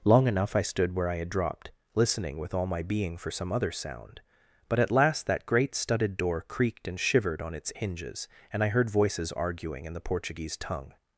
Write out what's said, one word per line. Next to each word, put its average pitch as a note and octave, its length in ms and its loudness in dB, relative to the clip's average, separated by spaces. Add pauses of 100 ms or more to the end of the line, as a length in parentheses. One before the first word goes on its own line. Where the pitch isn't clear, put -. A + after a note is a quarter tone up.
Long B2+ 240 8
enough G2+ 280 2
I G2+ 80 4
stood F2+ 320 0
where F2+ 140 0
I F2 80 -2
had E2+ 120 -4
dropped, F#2 400 -2 (240)
listening F#2+ 460 0
with D#2 160 -6
all F#2 100 0
my F2+ 160 -2
being F2+ 360 -4
for - 120 -8
some F2+ 220 -6
other G#2 200 0
sound; A#1+ 500 -10 (460)
but A2+ 120 2
at A#2+ 100 4
last C#3 380 4
that - 180 -2
great A#2+ 300 2
studded A2 420 0
door E2+ 240 0
creaked - 460 -2
and F2+ 120 -8
shivered F#2+ 420 2
on E2 120 -6
its - 220 -8
hinges, E2+ 520 -8 (240)
and G#2 120 0
I G#2+ 60 2
heard A#2 200 2
voices G2+ 420 2
arguing E2 540 -4
in D#2+ 80 -8
the E2+ 100 -8
Portuguese E2 540 -4
tongue. C#2+ 380 -8 (240)